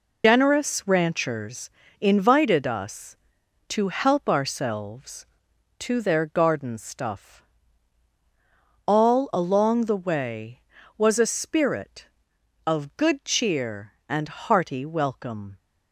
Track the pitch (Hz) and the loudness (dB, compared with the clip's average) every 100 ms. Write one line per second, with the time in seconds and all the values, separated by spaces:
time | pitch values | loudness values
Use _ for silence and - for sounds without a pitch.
0 | _ _ 220 247 277 294 285 - - 190 | _ _ 4 6 4 2 0 -6 0 2
1 | 170 - - 113 107 127 - _ _ _ | 2 -2 -6 -6 -8 -12 -18 _ _ _
2 | 208 202 196 285 285 160 127 110 98 - | 2 4 6 4 4 2 0 -6 -8 -14
3 | - _ _ _ _ _ _ - 196 - | -20 _ _ _ _ _ _ -4 -2 0
4 | 269 285 - 156 135 - 127 107 104 117 | 2 2 2 0 0 -4 -4 -4 -8 -14
5 | - - - _ _ _ _ _ - 247 | -16 -18 -20 _ _ _ _ _ -4 -2
6 | 202 160 156 - 165 156 127 113 - - | 2 0 0 2 2 2 -4 -8 -12 -8
7 | 123 98 _ - _ _ _ _ _ _ | -8 -8 _ -20 _ _ _ _ _ _
8 | _ _ _ _ _ _ _ _ - 214 | _ _ _ _ _ _ _ _ 2 4
9 | 226 247 269 175 175 196 214 233 226 202 | 4 2 0 -2 2 2 2 2 0 -2
10 | 180 151 127 110 110 120 _ - - - | -2 -2 -2 -6 -12 -16 _ -20 -20 0
11 | 214 220 220 - - 320 269 117 - - | 2 4 0 -2 -2 0 0 -2 -8 -18
12 | - _ _ _ _ _ - 156 143 - | -20 _ _ _ _ _ -2 -2 -4 -2
13 | 311 - - - 226 151 120 101 107 _ | 0 0 -4 -2 0 -2 -4 -8 -14 _
14 | _ 147 151 - - 208 160 131 147 165 | _ -4 -4 -10 2 2 2 -6 -6 -2
15 | 139 - 127 110 98 95 _ _ _ | -2 -4 -10 -10 -12 -16 _ _ _